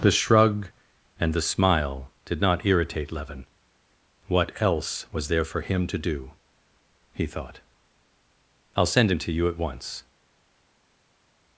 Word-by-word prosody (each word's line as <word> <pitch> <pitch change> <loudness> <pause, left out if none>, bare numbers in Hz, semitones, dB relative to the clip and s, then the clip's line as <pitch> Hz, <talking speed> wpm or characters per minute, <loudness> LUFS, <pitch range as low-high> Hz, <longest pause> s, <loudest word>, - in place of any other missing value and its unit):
The - - +7
shrug 105 -3 +5 0.5
and 80 -1 +1
the 85 0 0
smile 75 -8 +1
did - - -4
not 90 -2 +2
irritate 85 -6 +1
Levin. 70 -4 -9 0.8
"What - - 0
else - - 0
was 75 -1 -3
there 80 0 +1
for 80 - -5
him 90 -2 -1
to 90 - -3
do?" 70 -6 -5 0.8
he - - -3
thought. - - -10 1.2
"I'll 90 - +4
send 105 +3 +5
him 90 -4 +1
to 85 - -4
you 85 +2 +1
at 85 - -6
once." 85 -2 -6
85 Hz, 135 wpm, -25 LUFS, 75-95 Hz, 1.2 s, The